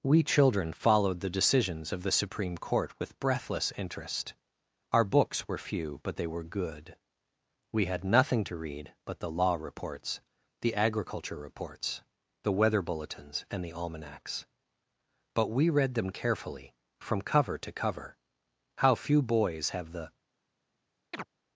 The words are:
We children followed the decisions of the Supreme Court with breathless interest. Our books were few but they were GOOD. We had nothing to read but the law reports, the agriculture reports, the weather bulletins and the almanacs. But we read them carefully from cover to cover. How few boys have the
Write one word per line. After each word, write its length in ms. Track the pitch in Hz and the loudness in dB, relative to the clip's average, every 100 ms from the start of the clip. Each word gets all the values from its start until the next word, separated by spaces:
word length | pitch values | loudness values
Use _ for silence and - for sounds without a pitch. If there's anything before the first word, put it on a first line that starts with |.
We 200 | 135 160 | 6 4
children 500 | 151 - 139 101 80 | 6 6 6 4 -2
followed 460 | - 117 107 98 90 | 2 4 6 4 0
the 100 | 92 | -2
decisions 640 | 92 - 135 95 80 78 | 2 4 4 2 -4 -6
of 80 | 92 | -4
the 100 | 95 | 0
Supreme 460 | - 98 - 92 87 | 0 -2 -4 -4 -4
Court 340 | - 117 82 - | 0 0 0 -6
with 200 | 90 - | -8 -2
breathless 520 | 135 127 - 87 - - | -2 -2 -2 -2 -2 -4
interest. 560 | 92 - - - - - _ _ _ _ _ | -6 -6 -8 -8 -8 -14 _ _ _ _ _
Our 120 | 117 | 2
books 440 | 101 135 - - - | 6 4 4 -2 -4
were 120 | 90 | -6
few 400 | - 95 80 71 | -2 -2 -2 -4
but 140 | - | -6
they 100 | 90 | -4
were 180 | 85 82 | -4 -4
GOOD. 520 | 82 95 87 76 78 - _ _ _ _ _ _ _ | -4 -2 -2 -4 -14 -20 _ _ _ _ _ _ _
We 120 | 110 90 | -2 0
had 200 | 90 95 | 0 4
nothing 400 | 117 139 117 101 | 4 4 0 -2
to 100 | 85 | -6
read 380 | 80 71 73 _ | -6 -8 -10 _
but 160 | - - | -10 -6
the 100 | 87 | -4
law 260 | 82 92 82 | 2 2 2
reports, 680 | 78 - 82 71 - - _ _ _ _ | -4 -8 -8 -8 -8 -10 _ _ _ _
the 120 | 117 | -2
agriculture 640 | 104 110 107 92 90 - 78 | 0 0 0 -4 -8 -8 -10
reports, 640 | 71 - 87 - - - _ _ _ _ | -10 -8 -10 -8 -8 -8 _ _ _ _
the 80 | 107 | 0
weather 300 | 95 107 104 | 4 4 4
bulletins 600 | 87 80 78 - 71 - - | 0 -4 -6 -10 -8 -10 -6
and 120 | 95 | -6
the 100 | 87 | -6
almanacs. 720 | 85 85 80 78 73 - - - _ _ _ _ _ _ _ _ | -4 -6 -6 -10 -12 -10 -10 -12 _ _ _ _ _ _ _ _
But 180 | - 107 | 0 0
we 180 | 117 165 | 2 2
read 260 | 147 135 120 | 4 2 0
them 160 | 92 | -2
carefully 640 | - 120 113 80 69 67 _ _ _ | -2 0 0 -2 -10 -14 _ _ _
from 240 | - 101 | -2 -2
cover 360 | - 151 127 78 | 2 2 2 -4
to 140 | - | -6
cover. 440 | - 110 - - - _ _ _ _ _ - | -4 -2 -4 -12 -18 _ _ _ _ _ 2
How 180 | 135 123 | 4 4
few 260 | - 147 | 4 2
boys 500 | 117 113 101 80 - | 4 2 2 0 -4
have 200 | 90 82 | -6 -6
the 200 | 85 78 _ _ _ _ _ _ _ _ _ _ - 220 _ _ | -8 -10 _ _ _ _ _ _ _ _ _ _ -14 -14 _ _